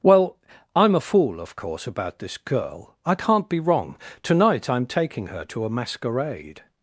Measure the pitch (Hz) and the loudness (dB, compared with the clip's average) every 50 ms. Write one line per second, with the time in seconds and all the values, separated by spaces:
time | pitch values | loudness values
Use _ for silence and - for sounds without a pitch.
0 | - 190 196 190 185 180 - _ _ _ - - _ _ _ 170 208 214 190 165 | 8 8 8 8 6 2 -4 _ _ _ -20 -20 _ _ _ 4 4 6 4 2
1 | - - - 202 165 113 85 82 85 - - - - 85 80 80 - 123 92 - | 0 4 4 4 4 4 -2 -6 -10 -12 -12 -10 -8 -8 -8 -6 -8 -8 -6 -6
2 | 95 87 - _ 101 92 - - _ - 139 120 87 71 73 85 - _ _ _ | -6 -6 -8 _ -12 -12 -12 -14 _ -2 -2 -2 -2 -4 -10 -14 -18 _ _ _
3 | _ 165 190 - - - 220 208 - _ 175 165 160 175 170 135 85 71 - _ | _ -2 -2 -2 0 0 0 0 0 _ -4 -2 2 2 0 0 0 -6 -14 _
4 | - - - _ - - 170 170 208 226 175 113 - - 127 123 123 - - 170 | -20 -20 -20 _ -2 2 4 4 4 4 2 0 -2 -2 -2 -2 -2 -2 -2 -2
5 | 165 156 - 120 98 - 92 87 80 - - 117 110 110 113 123 123 - - - | -2 -2 -4 -8 -8 -8 -8 -10 -12 -10 -6 -6 -6 -4 -4 -6 -6 -8 -10 -8
6 | - 120 113 127 143 156 120 80 73 76 78 - - _ _ _ | -6 -4 -4 -4 -4 -6 -8 -12 -14 -18 -20 -20 -20 _ _ _